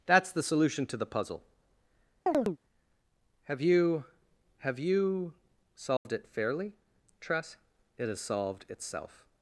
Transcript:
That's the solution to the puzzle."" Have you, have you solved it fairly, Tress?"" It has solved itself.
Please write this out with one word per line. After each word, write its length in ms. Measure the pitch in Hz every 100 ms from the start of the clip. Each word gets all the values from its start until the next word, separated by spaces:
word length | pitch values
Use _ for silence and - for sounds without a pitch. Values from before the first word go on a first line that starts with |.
| -
That's 240 | 185 185
the 120 | 165
solution 440 | - 156 156 - 131
to 100 | 117
the 80 |
puzzle."" 380 | 110 110 98 78 _ _ _ _ _ _ _ _ 381 302 214 160 _ _ _ _ _ _ _ _
Have 180 | - 139
you, 420 | 165 175 170 160 - _ _ _ _ _
have 200 | 139 127
you 560 | 165 196 196 190 175 - _ _ _
solved 380 | - - 131 -
it 140 | 110 -
fairly, 480 | - 110 147 202 - _ _ _ _
Tress?"" 360 | - 165 - - _ _ _ -
It 120 | 120
has 100 | 98
solved 460 | - 101 98 92 -
itself. 580 | - - 80 73 - _ _